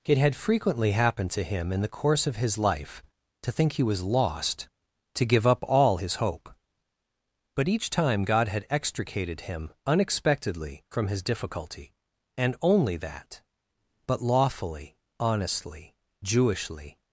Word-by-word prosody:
It 145 - +4
had 145 0 +4
frequently 195 - +1
happened 105 -4 +1
to 100 - -1
him 90 -3 -4
in 95 +1 -1
the 105 - 0
course 150 +5 +2
of 145 -7 -3
his 115 -2 0
life 100 -9 -1 0.4
to 125 - -2
think 155 +2 +1
he 140 - +1
was 105 -6 0
lost, 95 -5 0 0.5
to 130 - +2
give 120 -1 +4
up 125 0 +5
all 135 0 +5
his 90 -3 -1
hope. - - -4 1.0
But 135 - 0
each 220 +4 0
time 130 - +2
God 110 +3 +3
had 105 -1 -4
extricated 95 - -3
him 80 0 -9
unexpectedly 140 - +1
from 110 -4 -2
his 100 -2 -3
difficulty, - - -6 0.4
and 125 0 +1
only 175 - +4
that, 75 -3 -12 0.7
but 130 -1 -1
lawfully, 95 - 0 0.2
honestly, 110 -5 -2 0.3
Jewishly. 95 -9 0
115 Hz, 145 wpm, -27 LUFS, 95-135 Hz, 1.0 s, up